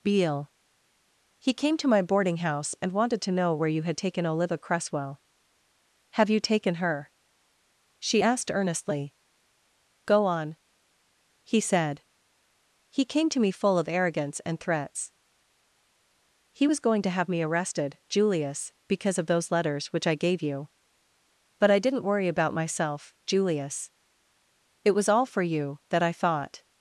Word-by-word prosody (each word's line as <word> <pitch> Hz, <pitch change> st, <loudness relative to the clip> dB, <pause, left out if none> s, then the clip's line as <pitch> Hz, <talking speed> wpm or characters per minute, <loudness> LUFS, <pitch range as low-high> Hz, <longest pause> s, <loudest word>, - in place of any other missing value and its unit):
"Beale. 170 Hz, -9 st, +1 dB, 0.9 s
He 260 Hz, -, +1 dB
came 290 Hz, +6 st, +1 dB
to 290 Hz, -, -2 dB
my 215 Hz, -5 st, +6 dB
boarding 190 Hz, -2 st, +2 dB
house 150 Hz, -4 st, -2 dB
and 190 Hz, -1 st, -2 dB
wanted 225 Hz, +2 st, +1 dB
to 195 Hz, -, -1 dB
know 180 Hz, -2 st, +2 dB
where 160 Hz, +1 st, 0 dB
you 155 Hz, 0 st, -1 dB
had 165 Hz, -2 st, -3 dB
taken 180 Hz, 0 st, -2 dB
Oliva 165 Hz, +1 st, -1 dB
Cresswell. 145 Hz, -5 st, -4 dB, 0.9 s
Have 215 Hz, -2 st, +4 dB
you 215 Hz, 0 st, +4 dB
taken 215 Hz, -4 st, +1 dB
her?" 165 Hz, -5 st, -3 dB, 0.9 s
she 220 Hz, -, +2 dB
asked 240 Hz, +3 st, +2 dB
earnestly. 155 Hz, -7 st, -2 dB, 0.9 s
"Go 210 Hz, 0 st, +5 dB
on," 160 Hz, -3 st, -2 dB, 0.9 s
he 225 Hz, -, +2 dB
said. 170 Hz, -9 st, 0 dB, 0.9 s
"He 275 Hz, -1 st, 0 dB
came 315 Hz, +3 st, +1 dB
to 275 Hz, -, 0 dB
me 200 Hz, -4 st, +4 dB
full 190 Hz, -1 st, +2 dB
of 165 Hz, -, 0 dB
arrogance 165 Hz, -4 st, -1 dB
and 165 Hz, -1 st, -5 dB
threats. 160 Hz, -6 st, -3 dB, 1.4 s
He 280 Hz, -, +2 dB
was 300 Hz, 0 st, +3 dB
going 220 Hz, -4 st, +2 dB
to 190 Hz, -, 0 dB
have 180 Hz, 0 st, -1 dB
me 170 Hz, -2 st, 0 dB
arrested, 160 Hz, -3 st, -2 dB
Julius, 170 Hz, -9 st, 0 dB, 0.2 s
because 195 Hz, -1 st, 0 dB
of 170 Hz, -, -1 dB
those 170 Hz, 0 st, +1 dB
letters 155 Hz, -4 st, -1 dB
which 170 Hz, +1 st, -2 dB
I 165 Hz, -, +4 dB
gave 175 Hz, +3 st, 0 dB
you. 145 Hz, -1 st, -5 dB, 0.9 s
But 205 Hz, -1 st, +6 dB
I 200 Hz, -, +7 dB
didn't 260 Hz, -1 st, 0 dB
worry 200 Hz, -2 st, +1 dB
about 160 Hz, -2 st, +1 dB
myself, 160 Hz, -2 st, -3 dB
Julius. 160 Hz, -8 st, -1 dB, 0.9 s
It 205 Hz, -, +7 dB
was 210 Hz, +1 st, +1 dB
all 235 Hz, +5 st, +5 dB
for 195 Hz, -6 st, -1 dB
you 150 Hz, -4 st, -3 dB
that 170 Hz, -1 st, +2 dB
I 170 Hz, 0 st, +3 dB
thought. 165 Hz, -5 st, -2 dB
175 Hz, 150 wpm, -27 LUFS, 155-205 Hz, 1.4 s, I